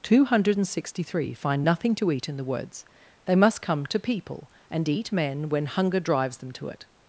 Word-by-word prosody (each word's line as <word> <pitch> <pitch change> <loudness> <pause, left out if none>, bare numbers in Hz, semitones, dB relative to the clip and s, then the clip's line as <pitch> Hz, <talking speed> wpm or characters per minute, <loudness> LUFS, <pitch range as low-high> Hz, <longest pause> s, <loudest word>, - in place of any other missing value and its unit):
Two 245 +6 +7
hundred 205 -5 +3
sixty 175 +1 -6
three 165 -4 -4
find 140 +4 -1
nothing 170 +8 +3
to 205 -3 0
eat 130 +1 -4
in 145 - -7
the 135 - -6
woods, 130 -2 -6 0.4
they 185 - +2
must 205 +4 +5
come 155 -4 -1
to 215 - 0
people 215 -3 -6 0.2
and 160 -1 -2
eat 215 +10 -1
men 155 -7 -2
when 150 -1 -1
hunger 190 +6 0
drives 130 -6 0
them 130 0 -12
to 125 - -10
it. - - -13
165 Hz, 210 wpm, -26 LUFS, 145-200 Hz, 0.4 s, Two